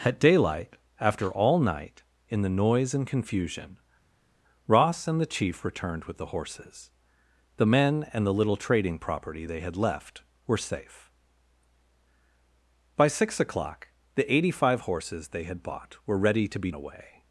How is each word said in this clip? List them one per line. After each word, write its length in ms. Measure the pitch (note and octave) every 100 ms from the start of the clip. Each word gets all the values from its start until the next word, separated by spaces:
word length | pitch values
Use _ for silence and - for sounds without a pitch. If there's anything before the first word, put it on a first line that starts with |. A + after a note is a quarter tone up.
At 160 | B2+ B2
daylight, 580 | D3 F3+ F#2 D#2 - - _ _
after 320 | G#2+ - F#2+
all 280 | G2 A2 F3
night 420 | A#2 D2 D#2 - _ _ _
in 140 | G#2+
the 80 | G2
noise 460 | F#2 G#2+ A#2+ C3
and 100 | C#3
confusion, 720 | B2+ C3 - G2 E2+ - - F#2 _ _ _ _ _ _ _ _ -
Ross 400 | A2 D#3 E3 -
and 140 | D#3+
the 60 | D#3+
chief 360 | - F#2+ E2
returned 440 | - - F2+ E2 -
with 100 | E2+
the 160 | F2
horses. 580 | F2+ D2 - - - - _ _ _ _ _ _ -
The 80 | A2
men 420 | C3 C#3 D3+ D3+
and 120 | A#2 G2+
the 60 |
little 240 | G2 G#2+ G2+
trading 420 | - A#2 F#2+ D#2+
property 460 | - D2+ - D#2
they 180 | E2 E2
had 160 | F2+ F2
left 460 | G#2+ D2 - - _ _ -
were 120 | G#2+
safe. 520 | - G2 - - - _ _ _ _ _ _ _ _ _ _ _ _ _ _ _ _ _ _ -
By 120 | D3
six 320 | - A3 -
o'clock 480 | - F#2+ D2 D#2 - _ _
the 180 | - -
eighty 200 | C#3 F3
five 300 | - C3 B2
horses 460 | - E2+ - E2 D#2+
they 160 | E2+
had 200 | E2 F2
bought 320 | - - - - -
were 120 | G2
ready 280 | G#2 A2 G#2
to 120 | G#2
be 100 | F#2
away. 520 | D2+ C#2+ - - _ _